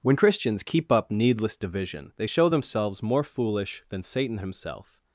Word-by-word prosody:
When 130 Hz, +2 st, +5 dB
Christians 140 Hz, -, +3 dB
keep 165 Hz, 0 st, +1 dB
up 110 Hz, -2 st, +3 dB
needless 110 Hz, 0 st, +2 dB
division 90 Hz, -7 st, -7 dB
they 110 Hz, -, -3 dB
show 165 Hz, +10 st, +4 dB
themselves 105 Hz, -, -1 dB
more 130 Hz, +7 st, +2 dB
foolish 105 Hz, -8 st, -3 dB
than 95 Hz, -2 st, -7 dB
Satan 120 Hz, +1 st, -2 dB
himself. 95 Hz, -1 st, -10 dB
110 Hz, 165 wpm, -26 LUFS, 100-130 Hz, -, When